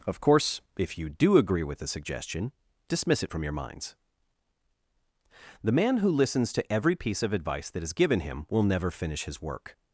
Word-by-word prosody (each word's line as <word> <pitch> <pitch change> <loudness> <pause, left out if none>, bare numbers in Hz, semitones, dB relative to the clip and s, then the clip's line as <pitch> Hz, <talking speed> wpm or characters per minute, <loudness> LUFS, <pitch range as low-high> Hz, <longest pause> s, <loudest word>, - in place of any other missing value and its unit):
Of - - -4
course, 150 0 +5 0.2
if - - -3
you 80 -2 -6
do 165 - +6
agree 90 -4 +3
with 75 -2 -7
the - - -9
suggestion, 75 -2 -5 0.4
dismiss - - +1
it - - -6
from 80 -1 -5
your 75 - -4
minds. 70 -4 -8 1.7
The 110 - +1
man 230 - +4
who 205 -2 +3
listens 135 -5 +2
to - - -2
every 165 +12 +3
piece 110 - -4
of 115 -2 -1
advice 80 -8 -3
that 90 - -7
is 80 - -4
given 85 - +3
him 75 +4 -9
will 110 +1 +3
never 95 -3 +1
finish 80 -2 -5
his - - -10
work. - - -10
95 Hz, 195 wpm, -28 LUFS, -, 1.7 s, do